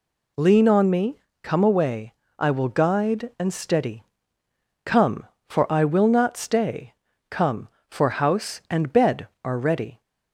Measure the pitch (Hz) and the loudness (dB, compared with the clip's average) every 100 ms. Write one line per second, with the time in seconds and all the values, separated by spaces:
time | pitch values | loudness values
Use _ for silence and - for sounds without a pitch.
0 | _ _ _ - 165 208 220 208 196 180 | _ _ _ -2 4 6 6 4 2 0
1 | 214 294 _ _ - 160 214 190 147 113 | -2 -8 _ _ -4 0 2 2 0 -4
2 | 110 _ _ - 151 135 131 135 165 196 | -10 _ _ -4 -2 0 -2 0 0 0
3 | 214 220 240 - 180 - - 165 127 110 | -2 -4 -8 -6 -6 -6 -4 -2 -2 -12
4 | _ _ _ _ _ _ _ _ - 233 | _ _ _ _ _ _ _ _ 0 2
5 | 156 - - _ _ - - 156 151 175 | 2 0 -12 _ _ -2 0 2 2 2
6 | 214 240 240 - - 226 190 - 135 _ | 2 2 0 -4 -4 -2 -2 -8 -14 _
7 | _ _ _ - 165 110 - _ _ - | _ _ _ -2 -2 -2 -10 _ _ -2
8 | 139 - 143 196 - - _ 165 147 240 | -2 0 0 -2 -4 -16 _ -4 0 2
9 | 233 107 107 _ 127 127 139 160 110 - | 2 -2 -12 _ -8 -4 -2 -4 -6 -14
10 | _ _ _ | _ _ _